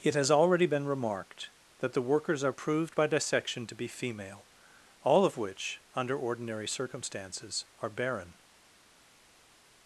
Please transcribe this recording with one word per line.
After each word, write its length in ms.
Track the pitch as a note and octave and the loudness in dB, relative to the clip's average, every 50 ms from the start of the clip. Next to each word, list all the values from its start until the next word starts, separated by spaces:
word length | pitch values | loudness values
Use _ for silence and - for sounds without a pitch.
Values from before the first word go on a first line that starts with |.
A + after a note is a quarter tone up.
| - | 2
It 120 | D3+ C#3 | 2 2
has 160 | D3 C#3 B2+ | 4 4 6
already 340 | D3+ C#3+ E3 F3+ F3+ E3+ F3+ | 6 8 8 6 6 4 4
been 220 | D#3 D3 C#3+ C#3+ | 2 2 0 0
remarked, 640 | C#3 C#3 C3+ B2 A2 G2+ F#2+ F2+ - - - - - - - - - - | -2 -2 0 0 -2 -2 -4 -6 -12 -14 -16 -16 -16 -16 -20 -20 -20 -8
that 160 | - - C3 - | -6 -6 -2 0
the 80 | C#3+ | 0
workers 420 | B2 B2 C#3+ D3+ D3+ - D#3+ C3+ C#3 | 2 4 2 2 2 0 -2 0 0
are 80 | C3+ | -2
proved 460 | B2 - - D#3+ D3+ D#3 E3 D#3+ - | -2 -2 -2 0 0 0 0 0 2
by 140 | - D#3 | 0 2
dissection 580 | D3 D#3 C#3+ - - - B2 - - - B2+ A#2 | 4 2 0 2 2 0 0 0 -2 -6 -6 -8
to 80 | G#2 A#2 | -10 -8
be 140 | A2+ B2 | -8 -8
female, 580 | A#2+ - - - B2 A2+ G#2 G2 F#2+ - - - - - - - - - - - - - - | -8 -6 -6 -6 -6 -6 -6 -10 -12 -14 -16 -20 -20 -20 -20 -20 -20 -20 -20 -20 -20 -20 -2
all 240 | - B2+ D3 F#3 G3 | 2 6 6 6 6
of 120 | D#3 - | 4 2
which, 420 | C3 G#2+ F#2+ F#2+ - - - - - - - - | -2 -4 -4 -4 -8 -8 -10 -10 -10 -16 -8 -6
under 200 | C3+ B2+ B2 C3+ | -4 -2 -2 -2
ordinary 520 | D3 C#3 A#2 A#2+ A#2 A#2+ A2+ A2 G#2+ G#2 | -2 -2 -4 -4 -4 -4 -6 -6 -6 -6
circumstances, 960 | G#2 - - C3 - - C3 A#2 - - G#2+ F#2+ F#2+ F2+ - - G#2 - - - - - - | -6 -4 -4 -4 -6 -6 -10 -10 -8 -8 -10 -10 -10 -12 -12 -12 -8 -8 -8 -8 -10 -10 -8
are 80 | - A2+ | -8 -8
barren. 460 | G#2 A2+ B2 C3 B2+ G2+ F2 F2 E2 - - - - - - - - - - - - - - - - _ - - - - - - - _ _ _ _ _ _ | -4 -4 -2 -2 -2 -4 -8 -12 -18 -20 -20 -20 -20 -20 -20 -20 -20 -20 -20 -20 -20 -20 -20 -20 -20 _ -20 -20 -20 -20 -20 -20 -20 _ _ _ _ _ _